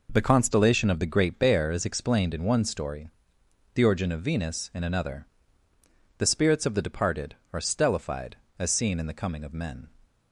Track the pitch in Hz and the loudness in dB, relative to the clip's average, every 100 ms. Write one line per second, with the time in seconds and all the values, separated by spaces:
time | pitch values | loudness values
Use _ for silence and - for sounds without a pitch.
0 | - 113 - 135 - 107 110 120 107 85 | 0 0 4 4 4 4 4 4 2 0
1 | 85 101 90 - 127 92 78 87 98 - | 0 2 0 2 2 4 0 -2 -4 -6
2 | - 117 87 78 95 120 107 - 73 73 | 0 0 0 -2 0 0 0 -4 -6 -6
3 | 78 _ _ _ _ _ _ - 117 90 | -12 _ _ _ _ _ _ 2 4 4
4 | 92 82 104 151 80 - - 90 85 92 | 0 -2 -2 -2 -2 -6 -10 -6 -2 -2
5 | 73 69 - _ _ _ _ _ _ _ | -4 -8 -16 _ _ _ _ _ _ _
6 | _ _ 101 - 156 151 135 101 - - | _ _ -2 2 2 2 0 -2 -4 -2
7 | 98 78 71 - _ 87 - - 151 90 | -2 -2 -8 -14 _ -6 -6 0 0 0
8 | - 65 62 - _ - 87 - 113 85 | -4 -8 -8 -16 _ -6 -4 0 -2 -2
9 | 78 - 98 78 76 80 82 64 64 _ | -6 -6 -6 -6 -8 -8 -8 -10 -16 _
10 | _ _ _ | _ _ _